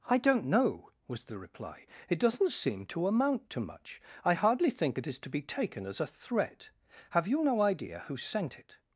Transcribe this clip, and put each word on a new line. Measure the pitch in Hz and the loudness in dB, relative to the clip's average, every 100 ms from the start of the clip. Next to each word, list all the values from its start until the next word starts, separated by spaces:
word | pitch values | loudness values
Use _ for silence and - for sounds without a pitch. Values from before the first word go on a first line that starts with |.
| - | 2
"I | 247 | 2
don't | 277 254 | 4 2
know," | 131 202 247 85 - _ - | 2 2 2 -2 -12 _ -10
was | 120 | -10
the | - 104 | -8 -10
reply. | 90 - 87 - - - - | -10 -10 -10 -10 -20 -20 -4
"It | 165 | 2
doesn't | 233 226 381 | 2 4 0
seem | - 139 98 98 | 2 -2 -2 -6
to | 170 185 | -2 0
amount | 226 277 269 - | 2 2 0 -4
to | - | -4
much. | 95 82 - - - - | -4 -8 -18 -20 -20 -2
I | 175 | 0
hardly | 175 208 247 349 | 4 4 4 2
think | - 151 131 | 2 0 0
it | 143 | -6
is | 127 | -8
to | 135 | -6
be | 147 | -6
taken | - - 240 - 95 | -4 -4 -4 -4 -6
as | 98 | -4
a | 151 | -6
threat. | - - 233 135 - - _ _ - - | -6 -2 -2 -2 -6 -20 _ _ -20 0
Have | 175 170 | 0 2
you | 294 | 2
no | 302 233 | 2 4
idea | 208 170 110 85 - | 2 2 -6 -8 -8
who | 135 | -8
sent | - 220 165 - | -4 -4 -4 -6
it?" | - - _ | -20 -20 _